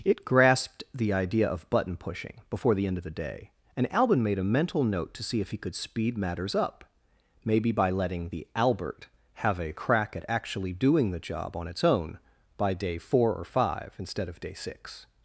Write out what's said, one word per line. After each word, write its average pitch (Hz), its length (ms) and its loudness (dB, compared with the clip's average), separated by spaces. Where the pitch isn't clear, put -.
It - 220 0
grasped 127 580 4
the 110 200 0
idea 95 340 2
of - 220 -6
button 95 260 0
pushing - 540 -10
before 113 240 2
the 98 140 2
end 92 100 -2
of 87 60 -6
the - 80 -10
day, 78 420 -8
and 131 160 0
Albin 202 300 4
made 104 160 2
a 92 60 0
mental 143 380 2
note 101 320 0
to 107 100 -12
see 110 180 -2
if - 80 -6
he 107 80 -6
could - 180 -8
speed 113 400 -4
matters 90 380 -4
up, - 320 -4
maybe 110 260 2
by 98 200 2
letting 90 400 -2
the 87 260 -8
Albert 110 540 0
have 101 240 0
a 80 140 -4
crack 110 440 0
at 92 120 -8
actually 98 460 -4
doing 131 380 4
the 85 80 -4
job 85 360 -6
on 85 120 -6
its 85 160 -4
own 87 340 2
by 98 160 2
day 90 240 -2
four 117 360 2
or 87 100 -6
five - 540 -2
instead 92 300 -6
of 87 120 -12
day 92 140 -8
six. - 520 -14